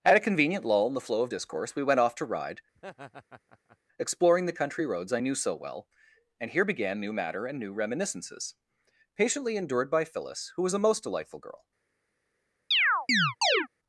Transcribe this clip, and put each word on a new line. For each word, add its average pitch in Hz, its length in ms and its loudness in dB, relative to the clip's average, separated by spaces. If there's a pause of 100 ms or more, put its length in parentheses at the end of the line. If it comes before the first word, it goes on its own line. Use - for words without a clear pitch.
At 180 140 8
a 208 80 2
convenient 175 400 2
lull 107 220 4
in 135 80 -2
the 127 120 -4
flow 110 140 0
of 123 80 0
discourse 95 480 -6
we 143 80 -2
went 135 160 4
off 120 160 4
to 151 100 -6
ride, 82 360 -4 (1400)
exploring 175 480 4
the 170 80 -2
country 151 320 -2
roads 95 260 -4
I 120 80 2
knew 127 160 0
so 95 220 -2
well, 69 320 -12 (520)
and 117 120 -8
here 170 120 2
began 107 360 -2
new 104 120 -6
matter 95 360 -4
and 143 100 -8
new 98 160 -8
reminiscences, 110 800 -6 (640)
patiently 240 400 0
endured 139 340 0
by 160 140 2
Phyllis, - 520 -8
who 175 60 -2
was 185 120 0
a 202 100 0
most 214 180 4
delightful 80 380 -6
girl. - 260 -16 (2250)